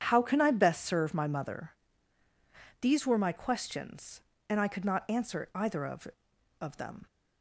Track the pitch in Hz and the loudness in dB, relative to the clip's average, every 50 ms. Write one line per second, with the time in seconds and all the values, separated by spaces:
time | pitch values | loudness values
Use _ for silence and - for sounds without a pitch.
0 | - - 240 240 240 - 269 294 294 294 262 202 196 175 165 - - - 180 170 | 2 4 4 4 4 4 4 4 6 4 6 6 6 4 4 2 -4 -2 0 0
1 | 156 156 - 160 151 147 147 143 135 - 95 - 160 160 _ _ _ _ _ _ | 0 0 0 -2 -2 -2 -2 -4 -4 -6 -8 -10 -12 -14 _ _ _ _ _ _
2 | _ _ _ _ _ _ _ _ _ _ _ - - - _ _ - 247 294 294 | _ _ _ _ _ _ _ _ _ _ _ -20 -20 -20 _ _ 2 2 2 2
3 | - 262 233 214 196 180 170 - - - 247 - - - - 139 - - - - | 4 2 2 4 2 0 -2 -2 -2 -2 -2 -2 -4 -8 -8 -10 -10 -10 -14 -16
4 | - - - - _ _ _ _ _ - 214 208 208 202 - 202 175 202 190 185 | -18 -18 -20 -20 _ _ _ _ _ -2 0 0 0 0 -2 -4 -2 -2 -2 -2
5 | - - 214 247 220 - - 156 135 _ - 180 214 226 - 156 143 135 131 - | -2 -2 -2 -2 -2 -4 -6 -8 -8 _ -6 -4 -4 -2 -2 -4 -6 -6 -8 -10
6 | - - - _ _ _ _ _ _ _ _ _ 160 147 - - 120 113 117 107 | -12 -18 -18 _ _ _ _ _ _ _ _ _ -12 -10 -8 -10 -10 -10 -10 -14
7 | - _ _ _ _ _ _ _ | -20 _ _ _ _ _ _ _